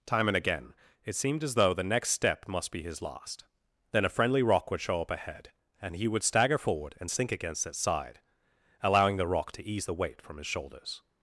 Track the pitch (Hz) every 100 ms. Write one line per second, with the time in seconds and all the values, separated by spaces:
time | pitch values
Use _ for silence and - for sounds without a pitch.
0 | - 113 107 95 92 80 62 - _ _
1 | - - 135 151 147 117 98 92 92 117
2 | - - 110 80 - 92 - 87 85 78
3 | 80 - - - _ _ _ _ _ 110
4 | 95 - 117 135 120 92 - 90 - 87
5 | 82 82 - 80 - _ _ _ 98 87
6 | 110 110 - 113 131 151 - 80 76 -
7 | 90 - 131 101 85 80 85 - - 80
8 | 64 58 _ _ _ _ _ _ 101 98
9 | 98 98 87 87 - - 95 104 - 85
10 | 87 - - 73 76 90 69 - - -
11 | _ _